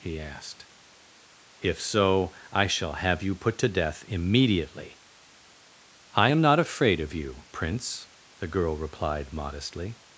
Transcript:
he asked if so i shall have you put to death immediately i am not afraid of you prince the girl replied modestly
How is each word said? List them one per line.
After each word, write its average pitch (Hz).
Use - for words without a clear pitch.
he 80
asked 71
if 85
so 95
i 101
shall 92
have 90
you 98
put 110
to 127
death 85
immediately 90
i 104
am 151
not 151
afraid 117
of 76
you 67
prince -
the 95
girl 82
replied 76
modestly 78